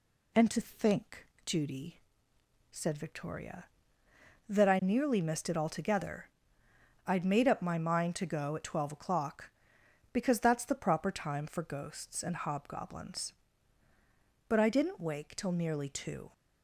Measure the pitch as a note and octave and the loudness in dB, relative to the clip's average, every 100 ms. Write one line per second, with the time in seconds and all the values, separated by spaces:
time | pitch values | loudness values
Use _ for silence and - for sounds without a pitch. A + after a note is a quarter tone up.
0 | _ _ _ A3+ A3+ A#3+ - - A3 G3 | _ _ _ 4 4 2 -6 0 2 2
1 | - - - _ - E3+ C#3+ C3+ E3+ - | -2 -20 -20 _ -4 -2 -2 -6 -10 -16
2 | _ _ _ _ _ _ _ - E3 D3 | _ _ _ _ _ _ _ -4 -4 -4
3 | D#3+ - E3+ D#3+ - F3+ - _ _ _ | -8 -10 -10 -10 -10 -14 -18 _ _ _
4 | _ _ - _ - G3+ G3 F#3+ F#3 A3+ | _ _ -20 _ -2 6 6 6 4 2
5 | D4 A3 D#3+ D#3 - D#3+ D#3 - D#3 G3+ | 2 2 2 -2 -2 -2 -2 -4 0 -2
6 | - - - _ _ _ _ _ _ _ | -2 -10 -16 _ _ _ _ _ _ _
7 | - F#3+ F3+ G#3 B3+ G#3+ F3 E3+ E3 E3+ | -2 0 4 4 6 4 2 0 2 2
8 | E3+ F3 F3+ D#3 C#3+ D#3 - E3 C#3+ D3+ | 0 -2 -4 -2 -2 -4 -4 -4 -4 -6
9 | - F3 C#3+ - - _ _ _ _ _ | -2 -2 -2 -10 -20 _ _ _ _ _
10 | _ A#3+ - A#3 A#3 B3 - C4+ - G#3+ | _ -2 2 4 4 2 0 -2 2 2
11 | G3 - D3+ C#3+ D3+ - D#3+ C#3+ D3+ - | 0 -4 -6 -6 -4 -8 -8 -10 -10 -14
12 | - - - E3+ D#3+ D3 - - - - | -12 -8 -6 -4 -4 -6 -8 -12 -10 -12
13 | - - - _ _ _ _ _ _ _ | -10 -10 -10 _ _ _ _ _ _ _
14 | _ _ _ _ _ A3 A3 C4 D#4+ G4 | _ _ _ _ _ 4 6 4 2 -2
15 | E3 D3 - - F#3+ F3 E3 D3+ C#3+ - | -6 -6 -10 -6 -2 -2 0 -2 -4 -8
16 | - D3 - _ _ _ | -8 -10 -12 _ _ _